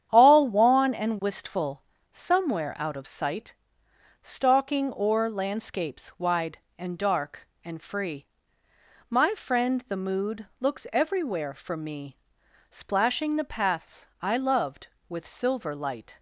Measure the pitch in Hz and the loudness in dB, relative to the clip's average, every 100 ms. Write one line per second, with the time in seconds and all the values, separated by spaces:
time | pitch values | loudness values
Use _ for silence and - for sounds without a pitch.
0 | _ 226 262 302 277 202 233 262 269 180 | _ 8 10 10 6 4 6 6 2 -2
1 | 220 208 202 196 - 196 147 143 _ _ | -4 -2 -2 -4 -6 -4 -4 -6 _ _
2 | _ - - 370 359 185 147 - 156 139 | _ -18 0 2 2 -2 -2 -4 -6 -6
3 | 135 - 143 180 - _ _ _ _ _ | -12 -4 -4 -4 -10 _ _ _ _ _
4 | _ _ - - 254 269 262 285 277 - | _ _ -16 0 4 4 2 -2 -2 -2
5 | 208 220 226 208 196 214 - - 160 - | 0 2 0 -2 -4 -4 -6 -6 -6 -8
6 | - - 175 175 165 - _ - 180 175 | -20 -4 0 0 -2 -10 _ -10 -8 -4
7 | 202 170 147 - - _ 175 160 - 202 | 0 0 -4 -12 -20 _ -12 -12 -8 -6
8 | 190 143 _ _ _ _ _ _ _ - | -6 -8 _ _ _ _ _ _ _ -20
9 | _ 240 320 427 - 247 247 254 - 190 | _ 2 2 0 -2 0 2 -2 -4 -6
10 | 190 190 202 220 208 _ 262 269 - 240 | -2 -2 -2 -6 -12 _ -4 -4 -4 -2
11 | 311 381 294 175 147 143 - 160 156 147 | 0 -2 -2 -4 -4 -8 -8 -6 -6 -8
12 | 139 - _ _ _ _ _ - - 196 | -12 -16 _ _ _ _ _ -18 -2 0
13 | 233 - 302 302 277 - 196 165 - - | 2 0 -2 -2 -4 -2 -2 -2 -8 -20
14 | - _ 185 247 262 262 147 - - _ | -20 _ -4 -2 0 0 -2 -8 -20 _
15 | _ 170 - - 247 262 165 147 143 120 | _ -10 -10 -4 -2 -2 -6 -4 -6 -6
16 | - - | -12 -20